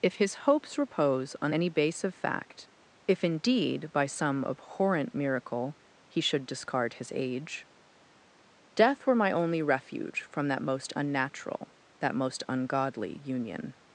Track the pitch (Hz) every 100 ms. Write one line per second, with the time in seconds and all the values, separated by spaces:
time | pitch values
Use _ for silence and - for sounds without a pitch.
0 | 185 - 202 - - 294 - - 285 -
1 | 143 131 131 - 147 156 175 160 151 -
2 | 190 - - - - - - _ - _
3 | - 180 175 160 233 254 139 135 151 147
4 | 139 - 151 139 - - - - 196 175
5 | 135 143 139 131 - 120 131 - - -
6 | _ 165 - 143 131 131 - 131 117 -
7 | 123 135 131 127 156 - - - _ _
8 | - _ _ _ _ _ _ - 226 277
9 | - 240 196 180 170 165 147 135 - -
10 | - - - - 143 135 - 135 - -
11 | 143 139 131 - - - - - - _
12 | 139 135 131 - - 127 127 139 135 120
13 | 92 - 139 127 113 85 - - _